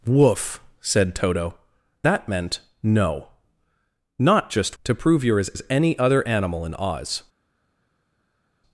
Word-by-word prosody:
"Woof!" 135 +3 +4 0.2
said 95 -3 +2
Toto, 85 -2 -2 0.4
that - - +1
meant 90 -3 -3 0.2
"no." 110 -3 +1 0.9
"Not - - +4
just - - -2
to - - 0
prove 160 -4 +3
you're 110 -4 +3
as 95 - -2
as 100 - -10
any 145 +2 +2
other 130 +2 +4
animal 90 -8 -2
in 80 - -7
Oz?" 95 -4 -5
105 Hz, 125 wpm, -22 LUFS, 90-130 Hz, 0.9 s, Woof